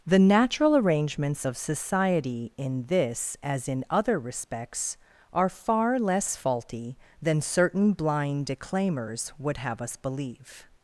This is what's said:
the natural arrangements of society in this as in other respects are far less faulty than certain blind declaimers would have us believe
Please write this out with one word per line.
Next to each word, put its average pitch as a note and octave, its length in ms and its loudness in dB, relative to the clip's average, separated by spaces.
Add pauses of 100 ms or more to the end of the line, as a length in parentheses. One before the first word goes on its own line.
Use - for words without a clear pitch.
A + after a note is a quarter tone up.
the F#3 140 6
natural A#3+ 560 6
arrangements D3+ 680 2
of B2+ 140 -4
society D3+ 960 -2
in C3 300 -4
this A#2+ 580 -2
as C#3 240 -4
in C3 220 -4
other G#3 280 0
respects - 800 -8 (380)
are F#3 160 2
far A3+ 500 0
less G3 380 0
faulty A#2+ 600 -4 (240)
than D#3 200 2
certain F#3+ 500 2
blind D3 540 0
declaimers C3+ 920 -4
would C#3 200 -4
have A#2+ 240 -6
us - 160 -8
believe C3 640 -8 (200)